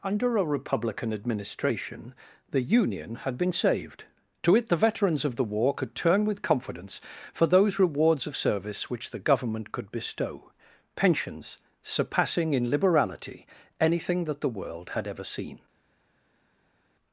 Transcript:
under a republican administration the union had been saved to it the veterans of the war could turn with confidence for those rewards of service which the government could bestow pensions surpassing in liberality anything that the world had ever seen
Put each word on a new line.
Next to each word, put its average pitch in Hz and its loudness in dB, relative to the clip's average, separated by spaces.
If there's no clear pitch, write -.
under 214 0
a 196 4
republican 120 0
administration 110 -4
the 139 2
union 120 0
had 123 -4
been 180 0
saved 120 -2
to 175 6
it 233 2
the 175 4
veterans 180 2
of 127 0
the 123 0
war 110 2
could - -6
turn 190 2
with 208 -2
confidence 98 -2
for 170 4
those 185 6
rewards 160 2
of 147 -6
service 104 -2
which - -6
the 110 -8
government 110 0
could 107 -8
bestow 107 -6
pensions - 0
surpassing - 0
in 120 2
liberality 143 0
anything 170 0
that 151 -4
the 139 0
world 85 -8
had 104 -4
ever 95 -8
seen 78 -8